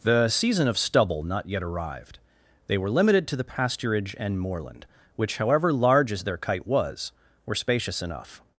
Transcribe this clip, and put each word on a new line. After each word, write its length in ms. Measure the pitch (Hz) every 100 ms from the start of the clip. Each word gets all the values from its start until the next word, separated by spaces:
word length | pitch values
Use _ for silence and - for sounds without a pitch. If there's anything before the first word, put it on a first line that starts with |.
The 260 | 113 117 117
season 380 | - 233 196 135
of 120 | 110
stubble 420 | - 131 101 78
not 260 | 82 95 87
yet 140 | 98
arrived, 560 | 87 85 82 65 - - _ _ _ _
they 120 | - 98
were 120 | 98
limited 380 | 131 214 196 160
to 80 |
the 80 | 131
pasturage 720 | 127 - 127 - 120 107 98 -
and 220 | 104 95
moorland, 480 | 92 90 64 - - _ _
which, 220 | - 110 -
however, 340 | 113 147 170
large 400 | 139 123 135 131
as 120 | 101
their 140 | 101 87
kite 280 | - 95
was, 460 | - 131 78 57 - _ _ _
were 80 | -
spacious 480 | 107 - 123 - -
enough. 400 | 87 69 - - _ _